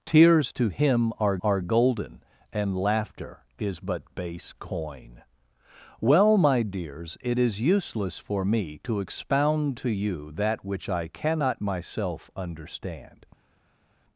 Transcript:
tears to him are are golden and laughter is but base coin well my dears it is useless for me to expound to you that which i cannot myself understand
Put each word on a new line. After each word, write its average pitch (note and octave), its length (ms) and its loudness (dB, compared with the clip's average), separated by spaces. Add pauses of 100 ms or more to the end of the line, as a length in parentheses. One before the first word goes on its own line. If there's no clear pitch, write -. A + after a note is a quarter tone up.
tears D#3+ 480 6
to A#2 160 2
him A#2 500 2
are G2+ 240 2
are G2+ 180 2
golden G2+ 640 0 (280)
and G2+ 240 -2
laughter G2 680 -2 (140)
is G2 220 -2
but F#2 220 -4 (120)
base F2 380 -8
coin C#2+ 720 -10 (760)
well G3 380 4
my C#3 240 4
dears E2+ 600 -6
it A#2+ 160 0
is A#2 220 2
useless A#2 580 0
for G2 260 -2
me F#2+ 400 0
to G#2+ 160 -2
expound D3 760 -2
to B2+ 120 -4
you F#2+ 420 -2
that G#2 320 -2
which G2 240 -6
i F2 200 -2
cannot D3+ 520 -2
myself F#2+ 760 -4
understand D#2+ 920 -10 (880)